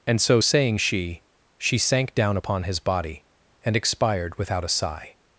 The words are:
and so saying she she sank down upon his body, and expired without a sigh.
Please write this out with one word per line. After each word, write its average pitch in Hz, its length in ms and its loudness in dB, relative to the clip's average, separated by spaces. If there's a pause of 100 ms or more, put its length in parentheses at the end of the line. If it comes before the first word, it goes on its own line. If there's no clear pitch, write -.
and 117 120 2
so 120 220 4
saying 120 380 2
she 87 440 -4 (360)
she - 220 -2
sank 131 340 0
down 104 240 2
upon 95 300 -2
his 90 160 -4
body, 85 420 -2 (400)
and 113 140 0
expired 95 600 -2
without 92 280 -4
a 85 40 -6
sigh. - 460 -6 (240)